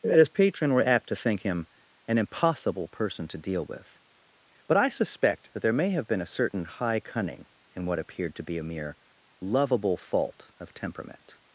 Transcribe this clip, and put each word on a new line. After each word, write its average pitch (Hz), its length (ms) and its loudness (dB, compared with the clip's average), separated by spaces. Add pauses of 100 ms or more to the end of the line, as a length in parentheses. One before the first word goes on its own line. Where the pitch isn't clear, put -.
His 170 260 8
patron 170 440 2
were 127 120 4
apt 123 240 2
to 104 60 0
think 107 260 -2
him 87 260 -2 (400)
an 113 100 2
impossible 104 720 0
person 92 420 -4
to - 80 -10
deal 87 280 -2
with. - 340 -14 (680)
But 165 100 4
I 240 120 2
suspect - 640 -2
that 101 100 -6
there 113 100 2
may 160 180 0
have 160 160 -2
been 98 140 0
a 87 60 -6
certain 98 400 -2
high 113 360 -2
cunning - 460 -6 (280)
in 90 120 -6
what 87 120 0
appeared 82 380 -6
to - 60 -10
be 82 160 -6
a 80 40 -4
mere 78 340 -6 (440)
lovable 104 560 0
fault - 640 -4
of 87 160 -14
temperament. - 600 -12 (180)